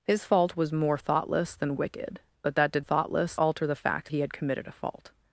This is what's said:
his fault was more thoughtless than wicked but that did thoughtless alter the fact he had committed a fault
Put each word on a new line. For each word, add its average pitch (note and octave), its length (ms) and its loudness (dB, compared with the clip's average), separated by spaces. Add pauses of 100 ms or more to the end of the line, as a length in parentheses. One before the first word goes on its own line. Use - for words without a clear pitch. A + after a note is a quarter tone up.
his G#3 220 0
fault F3+ 300 4
was D#3 180 0
more D3+ 240 2
thoughtless D#3 580 0
than C#3+ 200 -2
wicked - 460 -6 (200)
but C#3+ 140 -2
that D3 160 4
did C#3+ 140 -2
thoughtless D#3+ 580 0
alter D#3+ 280 2
the C#3+ 100 -2
fact - 380 -4
he D3 100 -2
had C#3 120 -4
committed C3+ 360 -4
a F#2+ 40 -12
fault - 380 -10 (240)